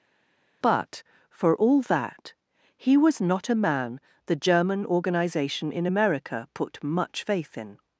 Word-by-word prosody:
But, - - 0 0.3
for 165 -5 +1
all 265 +6 +4
that, 240 - -3 0.4
he 265 +1 +4
was 305 -1 +5
not 185 +3 -1
a 240 - +3
man 135 - -1 0.3
the 170 - 0
German 180 +6 +2
organization 170 -4 -1
in 170 +5 -2
America 180 - -1
put - - -7
much 165 +4 -3
faith 185 - -4
in. 105 -2 -13
175 Hz, 135 wpm, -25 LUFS, 150-205 Hz, 0.4 s, was